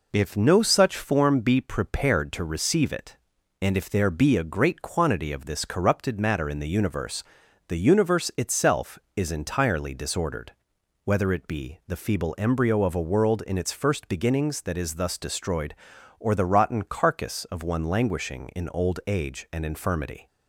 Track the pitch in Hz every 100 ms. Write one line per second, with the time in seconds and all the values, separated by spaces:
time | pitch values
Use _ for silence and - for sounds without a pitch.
0 | _ 104 98 104 113 190 220 - 190 -
1 | - 143 143 139 110 131 - - 92 -
2 | 139 90 73 - 82 78 - 170 139 -
3 | - - _ _ _ _ 98 95 - 101
4 | 101 82 143 104 80 85 156 - - -
5 | 170 90 76 71 71 76 - - 95 143
6 | - 104 107 98 73 73 73 101 101 73
7 | 60 - - - _ _ - 85 104 208
8 | 175 175 - - 120 - 156 73 - -
9 | _ - 82 80 73 - 135 80 73 65
10 | 73 95 80 60 - _ _ _ _ _
11 | - 101 95 90 - 78 64 - - 87
12 | - 101 82 - 107 127 120 107 95 87
13 | 82 104 110 110 - 95 82 - 139 147
14 | - 87 117 135 147 143 - 87 85 80
15 | 90 - 73 - - 85 76 - - -
16 | - _ 110 101 90 101 107 117 95 -
17 | 165 - - - - 87 82 85 80 98
18 | 120 82 - 65 64 - 85 80 90 85
19 | - 101 71 65 - 82 78 78 98 85
20 | 65 - _ _